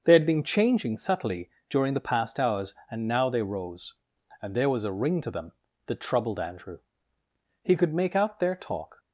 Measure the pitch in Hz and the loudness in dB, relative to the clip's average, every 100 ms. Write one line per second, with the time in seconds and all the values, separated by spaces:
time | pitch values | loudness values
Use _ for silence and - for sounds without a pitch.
0 | - 165 156 156 147 - 226 247 120 110 | 8 8 8 0 0 2 2 2 0 -4
1 | - 110 113 90 87 _ _ 139 135 135 | -2 -2 -2 -6 -8 _ _ 0 2 -2
2 | - 120 113 - 123 101 98 - - 113 | 0 -2 -2 0 0 0 -4 -10 -10 -6
3 | 113 120 131 120 101 101 90 87 - - | -2 0 2 0 -2 -4 -6 -8 -12 -12
4 | _ _ _ - 101 104 139 123 104 98 | _ _ _ -12 -6 0 0 0 -2 -2
5 | 139 175 - 85 85 _ _ _ - 120 | -2 -2 -4 -8 -10 _ _ _ -8 -8
6 | - 123 113 92 87 90 - 85 _ _ | 0 0 0 -4 -6 -8 -14 -16 _ _
7 | _ _ _ _ _ _ - 180 175 160 | _ _ _ _ _ _ 0 2 2 0
8 | 185 196 214 - 180 185 - 82 80 - | 0 0 -2 -2 -4 -4 -8 -10 -10 -20
9 | _ | _